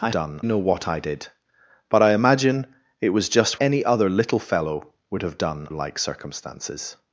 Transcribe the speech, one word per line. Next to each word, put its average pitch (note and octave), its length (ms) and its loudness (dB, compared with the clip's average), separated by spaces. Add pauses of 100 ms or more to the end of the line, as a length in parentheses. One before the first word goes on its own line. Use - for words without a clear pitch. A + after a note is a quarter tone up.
I A2+ 80 0
done D#2 340 -4
know A2+ 140 2
what F#2 280 0
I D#2+ 140 -2
did, D2 280 -8 (600)
but G#2+ 100 6
I G#2+ 140 6
imagine C3 540 2 (320)
it G#2 100 2
was G2+ 180 0
just - 300 2
any C#3 240 2
other G#2+ 280 2
little A2 300 0
fellow D#2 520 -4 (180)
would F#2+ 120 -6
have E2+ 160 -6
done D2+ 320 -4
like D2 280 -8
circumstances. - 1000 -10 (160)